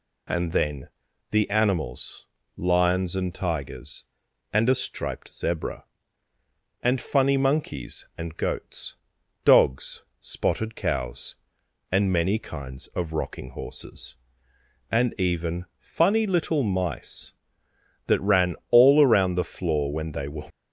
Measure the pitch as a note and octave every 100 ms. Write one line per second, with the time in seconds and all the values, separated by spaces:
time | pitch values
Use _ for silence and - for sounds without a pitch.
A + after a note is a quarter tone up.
0 | _ _ - E2+ F2 F2 D2+ C#2+ - _
1 | _ _ _ G#2+ - G#2 G#2+ F2+ C2 B1+
2 | - - _ _ _ - F2 F2 F2+ F#2
3 | F#2+ F#2 F#2 - F#2 D#2 C2+ B1+ - -
4 | _ _ _ _ _ G#2+ A2+ C3+ - -
5 | C#2+ C2 - - E2 E2+ C2 G#1+ _ _
6 | _ _ _ _ _ _ _ _ B2 C3
7 | - C#3 C3+ C3+ C3+ D#3 - C#2 A1 -
8 | - - E2 - F#2+ D2 _ - - -
9 | _ _ _ _ - B2 D2+ C2 - -
10 | _ _ - - F#2+ E2 A2 - F2+ C#2
11 | B1 B1 - - _ _ _ _ _ G2
12 | G2 F2+ E2+ A2 - D2 C2 C2+ - G2
13 | D#2+ D#2+ C#2+ - B1+ C#2 C2 - - -
14 | - - _ _ _ _ _ _ _ A2+
15 | B2 - F#2 F2 E2+ F2 F2+ _ - -
16 | F3+ A3 G#3 F3+ - D#3 A2+ F#2 F2+ A#1+
17 | - - - _ _ _ _ _ _ _
18 | - G2+ F#2+ F#2+ F2+ - _ A#2+ C3 D3
19 | C#3 G#2 F#2 F2+ E2+ - F2+ D2+ C#2+ D2+
20 | D#2+ D2 C#2+ D2+ - _ _